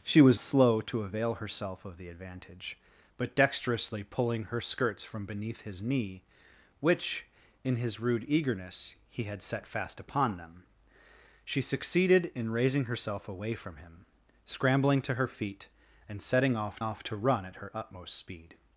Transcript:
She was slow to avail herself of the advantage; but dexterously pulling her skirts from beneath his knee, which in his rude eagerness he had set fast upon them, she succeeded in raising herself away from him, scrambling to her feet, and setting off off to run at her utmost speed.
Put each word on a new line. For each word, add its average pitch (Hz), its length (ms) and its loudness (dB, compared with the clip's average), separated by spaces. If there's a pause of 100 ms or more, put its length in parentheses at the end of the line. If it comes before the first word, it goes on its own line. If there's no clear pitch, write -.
She - 180 8
was 131 180 10
slow 120 420 6
to 110 200 -4
avail 107 340 -2
herself 101 500 -8
of 90 120 -12
the 92 100 -14
advantage; 90 720 -12 (400)
but 123 180 -4
dexterously 120 680 2
pulling 117 400 0
her 113 180 -4
skirts - 420 -2
from 104 220 -8
beneath 107 380 -6
his 95 180 -8
knee, 107 420 -4 (560)
which - 460 0 (360)
in 131 140 0
his 113 240 -2
rude 117 260 0
eagerness 131 680 -2 (140)
he 120 140 -6
had 101 200 -6
set 104 220 -4
fast - 340 -8
upon 117 380 0
them, 85 260 -18 (800)
she - 160 -2
succeeded - 760 2
in 113 180 -4
raising 127 340 2
herself 107 420 -4
away 104 260 -6
from 92 220 -10
him, 82 300 -18 (400)
scrambling 135 560 2
to 127 140 -4
her 123 120 0
feet, - 400 -8 (400)
and 104 140 -10
setting 127 340 2
off 104 240 -4
off 110 220 -6
to - 140 -6
run 107 280 0
at 92 120 -12
her 101 180 -12
utmost 101 420 -10
speed. 82 420 -12 (200)